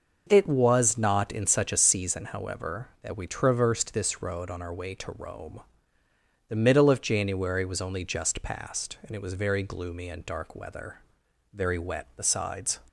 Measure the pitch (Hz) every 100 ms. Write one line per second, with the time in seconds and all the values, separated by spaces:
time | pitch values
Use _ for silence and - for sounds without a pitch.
0 | _ _ - 202 190 135 120 123 120 117
1 | 107 101 101 110 98 - 101 - - 98
2 | 92 - 101 101 98 104 80 90 127 _
3 | - 107 87 - 135 120 120 113 - 110
4 | 98 - 90 87 90 87 87 90 92 95
5 | - - 82 - 80 - - _ _ _
6 | _ _ _ _ _ 110 113 139 143 131
7 | - 107 98 92 92 92 92 90 92 95
8 | 90 85 85 - - - 50 - - -
9 | - 107 98 95 101 98 95 92 87 85
10 | 90 82 - 82 80 - 87 - - -
11 | _ _ _ _ _ 98 92 87 87 78
12 | - - - 98 87 92 - - _